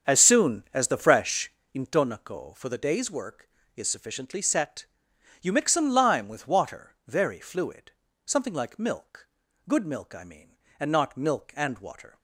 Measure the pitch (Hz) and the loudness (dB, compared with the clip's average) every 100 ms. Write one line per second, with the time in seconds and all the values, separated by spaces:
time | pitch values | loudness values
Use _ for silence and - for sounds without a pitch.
0 | - 139 165 240 165 104 - 135 127 135 | 2 6 8 6 4 -2 -6 -4 -2 4
1 | - 127 - - - _ _ 135 131 165 | 6 6 4 -6 -6 _ _ -10 0 2
2 | 131 107 - 98 69 - 131 117 143 190 | 0 -4 -12 -14 -14 -12 -10 -4 -2 -2
3 | 233 151 98 _ _ _ _ - 101 - | -4 -8 -10 _ _ _ _ -8 -6 -6
4 | 113 - 131 196 - 170 147 - - _ | -8 -10 -8 -4 0 0 -2 -8 -20 _
5 | _ _ _ _ 180 226 - 349 294 254 | _ _ _ _ 0 2 2 2 4 4
6 | 254 151 101 110 - 185 160 - - _ | 4 2 -2 -14 0 2 2 -6 -18 _
7 | - 165 175 90 - 180 139 - - _ | -6 -2 -2 -4 -8 -6 -6 -8 -20 _
8 | _ _ - 285 254 156 117 - 226 - | _ _ -2 -2 -2 -4 -6 -4 -4 -4
9 | _ - _ _ _ _ - 208 175 127 | _ -20 _ _ _ _ -2 -2 -2 -8
10 | 92 87 90 76 82 _ _ _ 147 156 | -10 -16 -16 -20 _ _ _ _ 0 0
11 | 143 - 151 139 - - 147 107 95 - | 0 -2 -2 -2 -6 -6 -6 -6 -14 -16
12 | - _ | -20 _